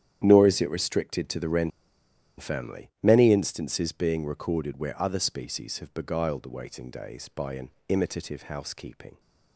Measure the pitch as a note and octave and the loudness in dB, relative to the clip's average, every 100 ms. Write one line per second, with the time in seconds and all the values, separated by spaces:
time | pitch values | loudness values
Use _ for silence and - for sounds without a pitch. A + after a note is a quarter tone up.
0 | _ _ G2 G2+ G2+ F2+ D#2+ E2 - - | _ _ 8 10 8 4 -2 -4 -2 -4
1 | - - D#2+ E2 D#2+ E2+ E2 _ _ _ | -4 -6 -6 -6 -2 0 0 _ _ _
2 | _ _ _ - - C#2+ A#1+ G1+ - _ | _ _ _ -18 -8 -8 -8 -14 -18 _
3 | G#2 A#2 A#2+ G#2 E2 - D2+ - E2 - | 6 8 8 6 2 -6 -8 -4 -6 -2
4 | E2+ D#2+ D2+ D2 - E2 C#2+ C2+ C#2+ - | -2 -2 -4 -6 -4 -4 -4 -6 -8 -4
5 | F#2+ F#2 - C#2 B1 - A1+ - D#2 E2 | -4 -4 -6 -8 -10 -12 -10 -12 -10 -10
6 | C#2 E2 E2 C#2 C2 B1+ B1 - B1 A#1 | -6 -4 -4 -4 -10 -14 -14 -14 -14 -12
7 | G1+ A#1+ - - C#2 C2 C2 _ - F#2+ | -14 -14 -14 -10 -8 -8 -12 _ -2 0
8 | F2+ E2+ - C#2+ - D2 C2+ - B1+ - | 0 -4 -8 -12 -10 -12 -10 -14 -16 -16
9 | - - _ _ _ | -20 -20 _ _ _